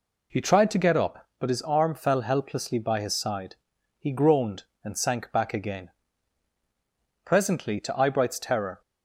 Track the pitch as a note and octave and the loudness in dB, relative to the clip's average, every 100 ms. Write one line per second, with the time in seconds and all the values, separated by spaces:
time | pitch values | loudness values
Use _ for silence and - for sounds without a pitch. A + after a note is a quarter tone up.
0 | _ _ _ C3 - F#3 G#3+ G3+ F3 D#3 | _ _ _ -4 4 4 6 4 2 2
1 | F#2+ - _ _ B2+ B2 D#3 D3+ D#3+ D3 | 0 -4 _ _ -4 -2 0 0 0 0
2 | C#3+ C3+ A2+ C#3 C3+ C3 - A#2+ A2 A2 | 0 0 0 -2 -2 -8 -4 -4 -2 -2
3 | G#2 - A2 G2+ F#2+ - _ _ _ _ | -2 -4 -4 -6 -10 -18 _ _ _ _
4 | D3 C3 D3 D3 A2+ F#2 - _ G#2+ G2 | -6 2 4 4 2 -6 -14 _ -10 -4
5 | - A#2+ - A#2 G#2+ A2 G2+ G2 F2+ _ | -2 -2 -2 -2 0 -4 -6 -8 -12 _
6 | _ _ _ _ _ _ _ _ _ _ | _ _ _ _ _ _ _ _ _ _
7 | _ _ - F3+ G3 F#3 - G#2 - C3 | _ _ 2 2 2 -2 -2 -4 -4 0
8 | C#3 C#3 B2 - - A#2+ G2 F2+ _ _ | 2 2 0 -2 -2 -2 -2 -8 _ _